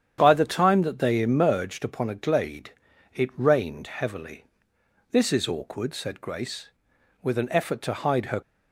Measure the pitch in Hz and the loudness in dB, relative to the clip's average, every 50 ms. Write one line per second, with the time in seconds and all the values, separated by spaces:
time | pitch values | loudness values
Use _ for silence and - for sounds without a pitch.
0 | _ _ _ - 156 147 156 147 156 - - - 180 190 196 196 175 156 131 131 | _ _ _ 6 6 6 8 6 2 -2 2 4 4 4 6 4 2 0 -2 0
1 | 135 123 117 113 113 117 127 143 170 165 110 92 92 95 - - - - - - | 0 2 2 2 2 2 2 4 4 2 2 0 -2 -6 -8 -8 -8 -8 -6 -6
2 | 127 110 104 98 - 151 160 131 90 76 73 73 - - _ _ _ _ _ _ | -6 -6 -6 -6 -2 0 2 2 0 -2 -8 -14 -18 -20 _ _ _ _ _ _
3 | _ _ _ - 127 127 - - 123 147 151 135 95 80 71 73 67 - - - | _ _ _ -2 -2 -2 -2 0 4 4 4 4 2 -4 -8 -12 -14 -14 -8 -6
4 | 127 117 98 87 80 80 69 - _ _ _ _ _ _ _ _ _ _ _ _ | -6 -6 -6 -10 -14 -14 -16 -18 _ _ _ _ _ _ _ _ _ _ _ _
5 | _ _ - 247 233 - - 117 - - 87 76 - _ - - 110 143 - - | _ _ 0 2 2 2 0 0 0 -2 -6 -6 -8 _ -8 -6 -6 -6 -8 -8
6 | - 104 95 - - - 85 87 113 - - - - - _ _ _ _ _ _ | -8 -10 -10 -8 -10 -10 -8 -8 -8 -10 -10 -14 -16 -20 _ _ _ _ _ _
7 | _ _ _ _ - 135 120 120 120 127 - 170 - - 147 - - - 104 - | _ _ _ _ -4 -2 0 0 -2 0 0 -2 0 0 -6 -4 -4 -6 -6 -2
8 | - 147 139 127 101 - - 101 - _ _ _ _ _ | 0 0 0 0 0 -2 -6 -6 -6 _ _ _ _ _